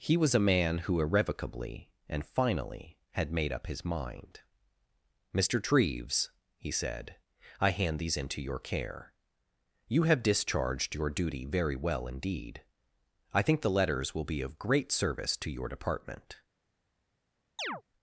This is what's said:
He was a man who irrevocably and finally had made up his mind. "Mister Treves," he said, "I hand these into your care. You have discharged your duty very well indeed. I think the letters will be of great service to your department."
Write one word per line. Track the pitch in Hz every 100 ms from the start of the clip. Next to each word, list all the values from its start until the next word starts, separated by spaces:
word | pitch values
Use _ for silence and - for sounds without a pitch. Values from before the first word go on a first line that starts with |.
He | - 170
was | 151
a | 113
man | 101 92 82 85
who | 87 85
irrevocably | 78 101 - - 55 57 57 57 - _ -
and | 73
finally | - - 127 87 53 52 - _ _
had | - 76
made | 82 73
up | 64 -
his | 71
mind. | 87 82 62 50 - - _ _ _ _ _ _ _ _ _
"Mister | 95 - 117
Treves," | - 143 90 62 60 - - _ _ _
he | 76
said, | - 71 57 - - _ _ - -
"I | 98
hand | 92 87 78
these | 82 76
into | 67 -
your | 67 65
care. | - 80 55 - - _ _ _ _ _ _ _ _
You | 131
have | 160 143
discharged | 110 101 - 82 64 65 -
your | 78 76
duty | 71 85 65
very | 65 90 80
well | 67 82 69 62
indeed. | 65 95 82 57 - _ _ _ _ _ _ _
I | 104
think | 104 156
the | 107
letters | 95 90 65 67
will | 80
be | 76 76
of | 67 73
great | 101 143 -
service | - 90 67 - -
to | -
your | 65 62
department." | 65 - 78 - - _ - _ _ _ _ _ _ _ _ _ _ _ - 381 - _ _